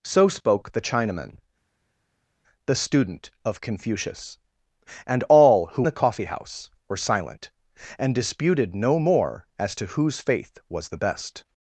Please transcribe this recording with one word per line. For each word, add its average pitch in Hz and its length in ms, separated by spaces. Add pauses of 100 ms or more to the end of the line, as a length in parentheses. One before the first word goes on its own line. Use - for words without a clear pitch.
So 190 240
spoke - 440
the 113 100
Chinaman, 92 560 (1300)
the 135 100
student 101 540 (140)
of 107 160
Confucius; - 800 (680)
and 127 180
all 135 500
who 127 100
the 151 80
coffee 107 400
house - 380 (180)
were 98 80
silent, 87 560 (460)
and 131 180
disputed 123 580
no 127 260
more 120 480 (120)
as 101 160
to 104 120
whose 147 340
faith - 380 (100)
was 80 180
the - 160
best. - 400 (160)